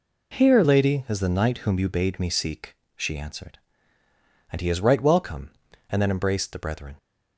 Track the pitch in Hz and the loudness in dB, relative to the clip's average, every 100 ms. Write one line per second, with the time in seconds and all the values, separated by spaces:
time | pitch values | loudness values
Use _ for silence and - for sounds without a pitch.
0 | _ _ _ - 269 254 147 139 139 143 | _ _ _ 2 4 6 6 6 4 0
1 | 131 104 92 90 117 123 - 92 95 87 | -4 -2 0 2 2 0 -2 0 0 0
2 | 95 95 87 - 80 76 - _ _ _ | -2 -2 -4 -4 -6 -8 -14 _ _ _
3 | - 76 73 - 87 _ _ _ _ _ | -8 -6 -10 -12 -16 _ _ _ _ _
4 | _ _ _ _ _ 95 87 87 107 135 | _ _ _ _ _ -6 -2 0 2 2
5 | 139 175 - 73 71 _ _ - _ 101 | 4 2 0 -12 -14 _ _ -20 _ 0
6 | 101 95 95 98 - - 80 78 69 71 | 0 0 0 -2 -6 -8 -8 -8 -12 -16
7 | _ _ _ | _ _ _